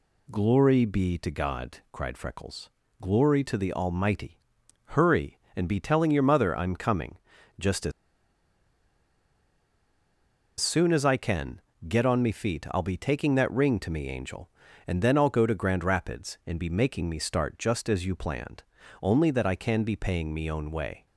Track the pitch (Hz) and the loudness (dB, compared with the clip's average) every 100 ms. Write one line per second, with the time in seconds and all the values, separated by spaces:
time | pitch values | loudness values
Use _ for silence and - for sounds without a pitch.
0 | _ _ - 104 104 131 139 131 113 98 | _ _ -8 0 4 6 6 4 2 0
1 | 90 87 87 73 73 64 60 - _ - | 0 -2 -4 -4 -4 -4 -10 -14 _ -8
2 | 67 - 65 - - - - _ _ _ | -8 -8 -12 -12 -16 -16 -18 _ _ _
3 | 92 107 147 143 135 107 95 - 90 87 | -2 2 4 2 0 -2 -2 -2 -2 0
4 | 101 98 - _ _ _ _ _ _ 139 | 0 -2 -6 _ _ _ _ _ _ 2
5 | 170 117 69 _ _ - 87 101 - 156 | 4 4 0 _ _ -6 -2 -2 0 2
6 | 160 147 135 147 98 64 90 87 - 95 | 4 4 4 4 2 0 -2 -2 -2 -2
7 | 60 - _ - - - 98 92 82 - | -4 -14 _ -20 -20 -2 -2 0 -4 -8
8 | _ _ _ _ _ _ _ _ _ _ | _ _ _ _ _ _ _ _ _ _
9 | _ _ _ _ _ _ _ _ _ _ | _ _ _ _ _ _ _ _ _ _
10 | _ _ _ _ _ - - 156 175 160 | _ _ _ _ _ -6 -2 2 4 4
11 | 139 135 - 87 67 58 _ _ 82 110 | 2 0 0 -2 -2 -10 _ _ 0 2
12 | 127 123 120 - 107 76 - 92 87 90 | 4 2 2 0 -4 -4 -4 -4 -2 -4
13 | - 143 151 131 127 110 143 110 - 78 | -2 0 2 2 2 2 2 0 -2 -6
14 | 67 65 - - - _ - - - 90 | -6 -8 -10 -14 -16 _ -20 -18 -4 2
15 | 117 143 143 120 113 98 98 92 87 92 | 4 4 4 4 2 2 0 0 0 0
16 | - 58 - - - 85 87 87 135 - | -2 -12 -12 -14 -8 -6 -2 0 0 0
17 | 85 80 - 85 73 - 113 117 - 98 | -6 -4 -4 -2 -4 -4 -2 -2 0 -2
18 | 92 90 - 65 - - _ _ - - | -2 -4 -6 -6 -10 -16 _ _ -20 -4
19 | 92 123 165 127 95 92 - 110 110 101 | 2 4 4 2 0 0 0 0 0 -2
20 | - 87 78 78 78 78 76 78 62 - | -2 -2 -2 -4 -4 -4 -4 -6 -6 -10
21 | _ | _